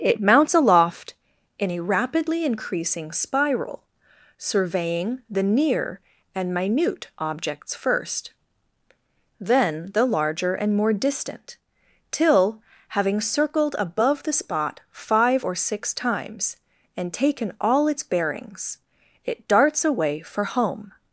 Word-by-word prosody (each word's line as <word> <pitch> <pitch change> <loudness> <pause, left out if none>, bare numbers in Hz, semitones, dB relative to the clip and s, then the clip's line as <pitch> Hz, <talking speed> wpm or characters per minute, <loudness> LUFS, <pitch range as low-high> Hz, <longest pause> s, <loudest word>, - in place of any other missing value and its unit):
It - - +2
mounts 270 - +6
aloft 180 - +5 0.5
in 200 -2 -1
a 175 0 -4
rapidly 310 - 0
increasing 175 - -3
spiral, 270 - -1 0.5
surveying 185 +3 -1
the 195 -2 -1
near 240 +11 +1 0.3
and 185 -1 -3
minute 240 - -1
objects 155 -1 -5
first, - - -2 1.1
then 195 -6 +1
the 225 +4 +4
larger 180 -4 0
and 210 +1 0
more 215 +2 +2
distant, 275 - -3 0.5
till, 220 - +3 0.3
having 200 0 0
circled 295 +6 0
above 220 - 0
the 310 - -3
spot 155 - -2
five 240 +4 +2
or - - -2
six 205 +4 -2
times 220 -3 -3 0.4
and 175 -1 -6
taken 275 -7 0
all 275 +8 +3
its 295 -1 -2
bearings, 180 - -4 0.5
it - - -7
darts 300 +1 +5
away 155 - 0
for 205 +5 -4
home. 210 -3 -3
215 Hz, 115 wpm, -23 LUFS, 180-275 Hz, 1.1 s, mounts